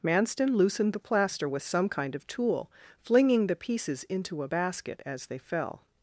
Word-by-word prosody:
Manston 220 +10 +3
loosened 205 +2 +3
the 210 - -5
plaster 200 -8 +1
with 140 0 -4
some 180 +2 +1
kind 140 -6 -4
of 145 - -9
tool, 240 -1 -1 0.3
flinging 245 -3 +5
the 180 - +1
pieces 200 - -4
into 185 -4 -5
a 140 - -5
basket 175 +5 -3
as 135 -1 -8
they 130 - -8
fell. 130 - -5
185 Hz, 180 wpm, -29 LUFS, 145-220 Hz, 0.3 s, flinging